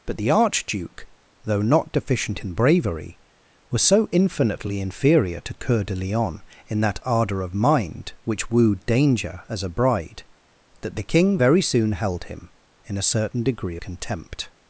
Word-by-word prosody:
But - - -6
the - - 0
Archduke, - - 0 0.4
though 105 -1 -1
not 135 +10 +2
deficient 130 -8 -2
in 95 - -7
bravery, 120 - +1 0.5
was 120 - 0
so 205 +3 +6
infinitely 110 - 0
inferior 95 - +2
to - - -9
Coeur 115 -5 -1
de 100 -1 -6
Lion 100 +5 -3 0.3
in 105 -1 -2
that 105 -3 0
ardour 115 -5 0
of 90 -1 -7
mind 100 - 0
which 110 0 -4
wooed 110 -4 +3
danger 115 -7 +1
as 110 -4 -6
a 95 - -4
bride, 120 +6 -1 0.6
that - - -8
the 110 - -5
King 180 - +3
very 150 +10 +5
soon 115 -8 +2
held 95 -5 -4
him - - -15 0.3
in 100 - -7
a 100 - -4
certain 110 +3 +1
degree 105 -9 -3
contempt. 90 -1 -9
110 Hz, 160 wpm, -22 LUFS, 100-130 Hz, 0.6 s, so